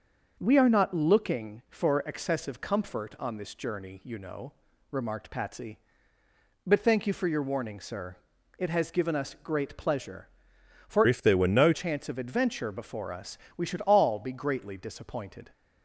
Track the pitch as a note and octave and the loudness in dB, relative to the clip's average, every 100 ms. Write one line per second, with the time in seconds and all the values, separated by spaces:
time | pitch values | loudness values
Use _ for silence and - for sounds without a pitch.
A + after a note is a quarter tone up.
0 | _ _ _ _ F#3 C#4 B3+ A3 F#3+ E3 | _ _ _ _ 4 6 6 6 4 2
1 | D3+ G#3+ A3 C3 A2 G#2+ _ - E3 C#3+ | 4 4 2 -4 -4 -14 _ -2 2 2
2 | D#3 - - E3 - B2 - G#3 - A2+ | -2 -8 -4 -4 -4 -10 -2 -2 -2 -6
3 | G#2+ - C3 A2 G2+ - C3 G2+ F#2+ F#2+ | -8 -8 -8 -6 -10 -8 -6 -6 -10 -14
4 | - A2 F#2 G2 C3 _ _ _ _ C#3 | -12 -10 -10 -12 -14 _ _ _ _ -6
5 | A#2+ G#2+ - B2+ G#2 - A#2 G#2 _ _ | -4 -6 -8 -8 -8 -8 -12 -14 _ _
6 | _ _ _ _ _ _ - G3+ A#3 A3 | _ _ _ _ _ _ 2 4 4 2
7 | G#3 F#3 F3+ D#3 C3+ C3+ A2+ G2+ - G#2+ | 0 -2 -2 -2 -2 -4 -4 -10 -10 -8
8 | F2+ F2 _ _ _ _ F3+ E3+ D#3+ F3+ | -10 -14 _ _ _ _ -2 -2 0 0
9 | E3 D3+ C3+ - - D3+ C#3 - - C#3 | 0 -2 -4 -12 -4 -2 -2 -4 -2 -2
10 | - F2+ - _ _ _ _ - - G3+ | -4 -14 -16 _ _ _ _ -20 -2 4
11 | G3+ - A2 F#2 F2+ G#2+ D#3+ D#3+ F3+ D3 | 4 6 6 6 6 6 6 4 -2 -6
12 | - B2+ B2 A3 B3+ - A2+ G2 - A#2 | -6 -8 -4 0 -2 -2 -6 -8 -10 -8
13 | F#2 F2+ G2 - - - E3+ F3+ - G#3 | -8 -8 -12 -18 -18 -6 -6 -4 4 6
14 | C#3+ G#2+ A#2+ B2+ C#3+ C3+ G2+ F#2+ G#2+ - | 6 0 -6 -4 -4 -4 -6 -10 -10 -12
15 | - B2 F#2+ - G2+ _ _ _ | -10 -10 -10 -14 -20 _ _ _